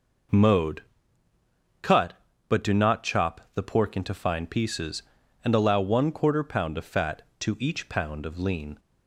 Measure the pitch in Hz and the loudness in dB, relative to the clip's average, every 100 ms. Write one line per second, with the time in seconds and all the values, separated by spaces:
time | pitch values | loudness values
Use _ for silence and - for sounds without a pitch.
0 | _ _ _ 101 107 95 80 76 _ _ | _ _ _ 4 6 4 2 -8 _ _
1 | _ _ _ _ _ _ _ _ - 175 | _ _ _ _ _ _ _ _ 2 4
2 | 87 - _ _ _ 110 110 101 107 113 | 2 -10 _ _ _ 0 2 2 4 2
3 | - 107 82 - _ - - 117 104 98 | -2 -2 -2 -4 _ -8 -2 0 0 -4
4 | 90 98 92 82 82 117 113 - 82 - | -6 -4 -4 -4 -4 -4 -4 -4 -8 -10
5 | _ _ _ _ 120 113 107 101 95 117 | _ _ _ _ 0 2 2 2 2 0
6 | 151 156 151 151 147 107 80 78 - - | 0 0 0 0 -4 -4 -4 -6 -6 -4
7 | 80 - _ _ - 104 135 - - - | -4 -8 _ _ -6 -4 -4 -6 -6 -6
8 | 78 76 78 82 95 87 73 76 _ _ | -6 -8 -10 -4 -4 -4 -8 -16 _ _